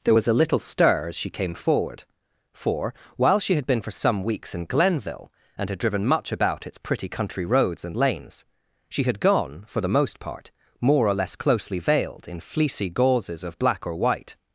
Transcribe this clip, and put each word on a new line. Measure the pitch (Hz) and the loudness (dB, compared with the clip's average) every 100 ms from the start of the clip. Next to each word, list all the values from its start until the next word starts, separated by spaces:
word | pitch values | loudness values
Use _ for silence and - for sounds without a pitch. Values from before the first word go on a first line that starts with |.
There | - | 6
was | 110 113 | 4 6
a | 117 | 4
little | 156 123 | 4 2
stir | - - 160 85 80 | -2 4 4 4 -2
as | - | -6
she | 95 | -8
came | - 92 | -4 -4
forward, | 85 - 135 80 - - _ _ _ _ | -2 0 0 0 -8 -18 _ _ _ _
for, | - 113 80 101 - - - | -4 -2 0 -2 -6 -20 0
while | 127 202 | 2 2
she | - 160 | 2 0
had | 135 | 2
been | 120 | -2
for | 110 | 0
some | - 131 104 | 0 0 0
weeks | 95 110 - | -2 -4 -4
in | 87 | -6
Glenville, | 85 127 190 165 95 67 50 _ _ - | -2 2 2 2 -4 -10 -14 _ _ -6
and | 98 | -4
had | 95 | 0
driven | 113 98 107 | 0 0 0
much | 156 - | 0 -2
about | 98 101 78 | 0 0 0
its | - - | -8 -12
pretty | - 127 92 | -4 -4 -4
country | - 104 - | -4 -4 -4
roads | 87 127 107 85 | 0 2 2 -2
and | 87 | -6
lanes, | 98 135 82 69 - - _ _ _ _ | 0 0 -2 -8 -10 -10 _ _ _ _
she | - | -2
had | 127 101 | 0 2
gone, | 185 180 73 76 107 | 2 2 -2 -10 -6
for | 113 | -4
the | 92 | 0
most | 123 143 - | 2 0 -4
part, | 82 - - _ _ _ | -8 -10 -14 _ _ _
more | 123 147 107 | 2 4 4
or | |
less | 98 95 | 2 0
closely | 98 151 117 - 92 | 0 0 0 0 -2
veiled | 87 151 80 - - | 0 0 0 -8 -10
in | 87 | -10
fleecy | - 156 156 - 95 | -6 -2 0 0 -2
gauzes | 87 127 127 98 85 | 2 2 2 -2 -6
of | 87 - | -8 -2
black | 123 101 90 | -2 0 -6
or | 82 | -2
white. | 117 92 - - _ | 0 -2 -6 -20 _